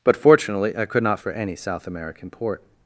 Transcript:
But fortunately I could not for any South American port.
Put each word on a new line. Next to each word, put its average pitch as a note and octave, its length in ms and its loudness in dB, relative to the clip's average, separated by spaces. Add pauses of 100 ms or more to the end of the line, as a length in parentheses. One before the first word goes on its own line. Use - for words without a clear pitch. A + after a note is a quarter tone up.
But A#2+ 120 4
fortunately G#2+ 600 4
I A2 100 -2
could A#2 180 -2
not G#2 160 0
for F#2+ 140 -8
any F#2+ 240 -6
South F2+ 320 -8
American E2 420 -12
port. A2 340 -8 (220)